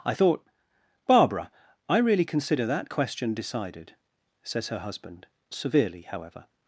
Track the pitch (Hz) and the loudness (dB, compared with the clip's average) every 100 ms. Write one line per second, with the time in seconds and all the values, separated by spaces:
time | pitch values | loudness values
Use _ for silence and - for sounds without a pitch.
0 | - 110 190 156 _ _ _ _ _ _ | -4 4 4 4 _ _ _ _ _ _
1 | - 254 170 92 - _ _ _ - 190 | 4 6 6 2 -8 _ _ _ -2 2
2 | 233 202 170 151 - 139 113 151 - - | 4 2 2 -2 0 0 0 -2 -4 -4
3 | 131 - 120 110 - 120 95 85 80 _ | -2 -2 -4 -4 -6 -6 -8 -10 -20 _
4 | _ _ _ _ - 117 - 107 101 98 | _ _ _ _ -8 -8 -6 -8 -8 -12
5 | 90 87 - _ _ - 135 143 104 87 | -14 -18 -20 _ _ -8 2 2 2 -4
6 | - 92 82 - - _ | -10 -10 -10 -16 -20 _